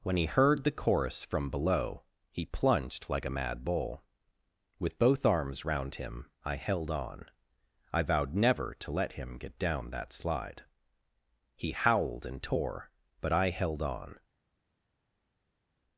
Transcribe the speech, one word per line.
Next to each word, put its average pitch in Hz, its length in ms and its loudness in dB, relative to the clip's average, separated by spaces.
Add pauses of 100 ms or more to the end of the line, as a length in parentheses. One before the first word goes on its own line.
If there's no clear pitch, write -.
When 92 140 2
he 85 80 4
heard 135 380 4
the 147 80 2
chorus 78 520 0
from 73 260 -2
below, 69 540 0 (260)
he 85 160 -6
plunged 82 640 0
like 69 160 0
a 67 120 -2
mad 62 300 -4
bull. 69 380 -2 (760)
With 85 200 -2
both 131 260 4
arms 73 400 2
round 69 300 -2
him 60 360 -8 (140)
I 73 120 -2
held 82 340 -2
on. 67 340 -4 (680)
I 82 100 2
vowed 73 320 2
never 95 400 2
to - 160 -8
let 82 220 -2
him 62 260 -8
get - 180 -10
down 73 340 -2
that 60 220 -8
slide. 67 520 -4 (920)
He 80 160 -2
howled 76 560 2
and 65 160 -6
tore, 64 480 -2 (300)
but 82 120 0
I 92 160 4
held 82 320 -2
on. 64 380 -6 (1800)